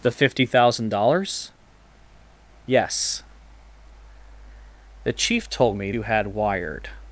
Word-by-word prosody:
"The 125 - +3
fifty 130 +1 +2
thousand 120 -2 +3
dollars? 140 - 0 1.1
Yes. - - +1 1.8
The - - -2
chief 235 -1 0
told 120 -7 +1
me 100 0 -6
you 115 -1 -4
had 105 -3 -1
wired." 100 -4 -4
115 Hz, 100 wpm, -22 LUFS, 105-125 Hz, 1.8 s, The